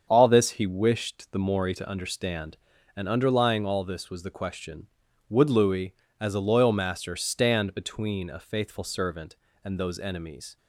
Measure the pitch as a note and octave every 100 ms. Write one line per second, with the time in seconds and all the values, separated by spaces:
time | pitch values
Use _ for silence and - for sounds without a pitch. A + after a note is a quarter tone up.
0 | _ A2+ B2 A#2+ A#2+ - G2+ F#2 A2+ A2+
1 | - - - G2 G2 G2 F#2 F2+ - G2
2 | F2+ - F#2+ E2+ D#2+ - _ _ _ -
3 | F#2+ A#2+ C3+ B2+ A#2+ A2 G2+ G2 F#2 F2
4 | - F2+ F#2 - F#2 - - D#2 - _
5 | _ _ _ A2 D3 A2+ G2 F#2+ F#2 _
6 | _ _ G#2+ G2+ G2 A#2 B2 G#2 F#2 F2
7 | - E2+ - - A#2+ A2+ G2 G2+ - -
8 | G#2+ G2 F2 E2+ - G#2+ G#2 - F#2+ -
9 | F#2 D#2+ D#2 - _ _ G2+ F#2+ F#2 F2+
10 | G2 F2+ D#2+ C#2 - -